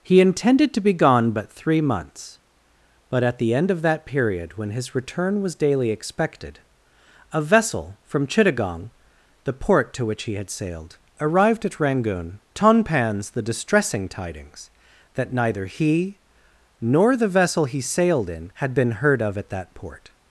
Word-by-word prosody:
He 185 0 +7
intended 245 - +4
to 230 - -1
be 205 0 +4
gone 125 -10 +5
but 110 -1 -6
three 160 0 0
months, 140 -5 -5 0.7
but 125 -1 0
at 120 0 0
the 115 -2 0
end 150 +10 +1
of 185 -5 0
that 155 -1 +1
period, 105 - -3
when 105 -2 -7
his 125 +3 -7
return 180 - -2
was 185 -5 -4
daily 140 -7 +1
expected, 105 - -7 0.7
a 155 - -1
vessel 215 - +2
from 140 -2 -2
Chittagong, 115 - +1 0.5
the - - -4
port - - +1
to 125 - -4
which 110 -1 -5
he 110 - -6
had 100 -2 -8
sailed, 85 -6 -10 0.2
arrived 200 +9 +3
at 195 - -5
Rangoon, 105 - -2 0.2
tonpans 155 - +3
the 120 - -4
distressing 115 - 0
tidings, 75 -6 -13 0.4
that 130 0 -5
neither 115 -6 -1
he, 160 - -1 0.6
nor 160 - +4
the 235 -4 +1
vessel 180 -4 +3
he 140 +1 -5
sailed 135 - +1
in 85 +1 -11
had 140 -2 -4
been 125 -3 +2
heard 135 +2 +2
of 105 -2 -3
at 100 - -9
that 95 -4 -10
port. - - -17
130 Hz, 165 wpm, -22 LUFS, 110-175 Hz, 0.7 s, He